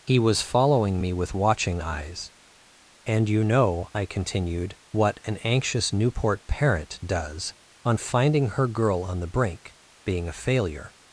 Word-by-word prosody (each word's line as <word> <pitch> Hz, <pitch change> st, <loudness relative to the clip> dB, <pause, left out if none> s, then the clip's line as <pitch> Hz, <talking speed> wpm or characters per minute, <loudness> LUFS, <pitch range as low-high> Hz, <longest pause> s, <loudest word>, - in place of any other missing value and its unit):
He 130 Hz, -1 st, +5 dB
was 115 Hz, -3 st, +4 dB
following 120 Hz, -8 st, +3 dB
me 90 Hz, -1 st, -2 dB
with 90 Hz, +2 st, -3 dB
watching 95 Hz, -4 st, +1 dB
eyes. 80 Hz, +2 st, -7 dB, 0.7 s
"And 110 Hz, -1 st, +1 dB
you 110 Hz, +1 st, +3 dB
know," 110 Hz, -7 st, +3 dB
I 100 Hz, -2 st, -2 dB
continued, 90 Hz, -2 st, -4 dB, 0.2 s
"what 105 Hz, -1 st, +2 dB
an 110 Hz, -2 st, -5 dB
anxious 120 Hz, 0 st, +1 dB
Newport 105 Hz, -1 st, 0 dB
parent 130 Hz, -, 0 dB
does -, -, -4 dB, 0.3 s
on 120 Hz, -2 st, +3 dB
finding 135 Hz, +2 st, +2 dB
her 130 Hz, +5 st, +1 dB
girl 110 Hz, -6 st, 0 dB
on 90 Hz, -1 st, -5 dB
the 85 Hz, -, -5 dB
brink 105 Hz, 0 st, -3 dB, 0.3 s
being 85 Hz, -2 st, -3 dB
a -, -, -7 dB
failure." 110 Hz, -, -2 dB
105 Hz, 150 wpm, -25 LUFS, 90-120 Hz, 0.7 s, He